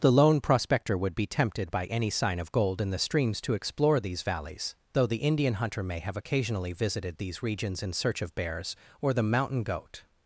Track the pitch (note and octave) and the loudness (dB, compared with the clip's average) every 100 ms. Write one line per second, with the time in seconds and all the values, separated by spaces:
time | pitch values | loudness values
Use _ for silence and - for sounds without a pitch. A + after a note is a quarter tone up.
0 | C#3 B2+ D3+ D#3 - B2+ - B2+ - F#2+ | 6 8 6 4 4 2 4 -2 0 -2
1 | F#2+ E2 G#2 - A#2+ - F2 F#2+ F#2 A2 | 0 -2 -2 0 0 -2 -4 -4 -2 -2
2 | A2 - G#2 F2 E2 A#2+ G2+ F#2+ G2 F#2 | -2 0 -2 -2 -2 0 0 0 -2 -2
3 | - D#3 A#2+ G#2 - A2 - - D3 C#3+ | 0 0 0 -2 -4 -4 -4 0 2 2
4 | G2 F2+ - E2+ D2+ - - - _ C#3 | 0 -4 -4 -4 -6 -10 -10 -12 _ 2
5 | B2 A2+ C#3+ D3+ C#3 G2+ A2+ - F#2 E2+ | 2 2 2 2 2 2 -2 -2 -4 -4
6 | F#2 F#2+ - C#3 A#2 G#2 F2+ F2 A2 G#2+ | -4 -6 -2 -2 0 -2 -4 -2 -2 -2
7 | F2+ D#2+ F#2+ E2+ A#2 G#2 G#2+ F#2+ G2 - | -6 -6 -8 -4 -4 -2 -4 -4 -4 -2
8 | B2+ - F2+ - F2 E2 - - - - | -2 -2 -4 -4 -4 -4 -8 -12 -16 -4
9 | C#3+ B2 G#2+ A#2+ C3+ C3+ G2+ E2+ - - | 0 2 2 2 0 -2 -2 -4 -6 -20
10 | - _ | -20 _